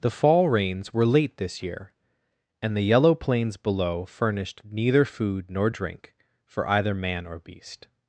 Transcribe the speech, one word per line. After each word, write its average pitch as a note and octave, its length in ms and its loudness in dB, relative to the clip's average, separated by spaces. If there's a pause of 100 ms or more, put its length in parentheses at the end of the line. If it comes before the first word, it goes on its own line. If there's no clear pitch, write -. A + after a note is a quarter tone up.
The A#2+ 100 0
fall E3 380 4
rains G2 460 -2
were A#2 100 4
late C3+ 320 2
this - 240 -8
year, F2+ 320 -10 (640)
and G#2+ 160 -4
the G#2 60 0
yellow B2+ 320 6
plains A#2 420 -2
below F2+ 480 -2
furnished G2+ 640 -4
neither A#2+ 400 2
food F#2+ 460 -6
nor G2 180 0
drink F#2 480 -8 (300)
for - 200 -6
either G2+ 280 0
man F2+ 320 -6
or E2+ 120 -12
beast. - 520 -20 (200)